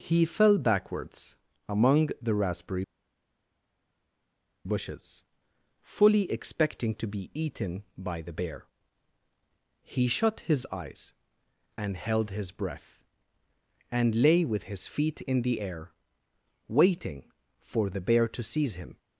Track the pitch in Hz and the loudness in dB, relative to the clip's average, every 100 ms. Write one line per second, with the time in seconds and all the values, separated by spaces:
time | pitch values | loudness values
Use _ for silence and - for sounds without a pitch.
0 | - 170 165 - 214 202 120 98 - 85 | 2 2 2 4 6 6 4 0 -2 -8
1 | 73 - - - _ _ - 104 123 147 | -6 -10 -12 -16 _ _ -4 2 4 4
2 | 156 - 117 104 95 90 - 92 95 _ | 2 -2 -2 0 0 -2 -4 -4 -4 _
3 | _ _ _ _ _ _ _ _ _ _ | _ _ _ _ _ _ _ _ _ _
4 | _ _ _ _ _ _ 95 104 - 73 | _ _ _ _ _ _ -4 -4 -4 -12
5 | - - _ _ _ _ _ _ _ - | -12 -14 _ _ _ _ _ _ _ 4
6 | 208 214 190 113 - - 156 - 113 107 | 6 6 0 -4 -6 0 0 0 -4 -2
7 | 107 104 92 - 160 - 98 90 - - | -4 -4 -6 -4 -4 -4 -4 -4 -10 -10
8 | 95 85 82 80 87 69 - _ _ _ | -6 -6 -6 -4 -6 -6 -16 _ _ _
9 | _ _ _ _ _ _ _ _ _ - | _ _ _ _ _ _ _ _ _ -2
10 | 123 - 220 220 - 139 - 95 78 - | 0 2 0 -2 -2 -2 -2 -8 -10 -12
11 | - _ _ _ _ _ _ - 101 92 | -16 _ _ _ _ _ _ -6 -6 -4
12 | 113 110 104 101 92 - 95 71 - _ | -2 0 0 -4 -6 -4 -6 -6 -16 _
13 | _ _ _ _ _ _ _ _ _ 120 | _ _ _ _ _ _ _ _ _ 0
14 | 120 110 143 175 147 107 - 101 - - | 2 4 4 4 2 -2 -4 -8 -6 -2
15 | 156 - - 131 123 120 98 85 82 _ | -2 -2 -2 0 0 -2 -4 -8 -12 _
16 | _ _ _ _ _ _ - 117 185 175 | _ _ _ _ _ _ -2 4 4 2
17 | 92 69 - _ _ _ _ 117 101 92 | -6 -8 -14 _ _ _ _ -2 0 -2
18 | 92 117 117 - 117 151 143 87 80 - | 2 4 4 -2 -4 -2 -2 -4 -10 -14
19 | _ | _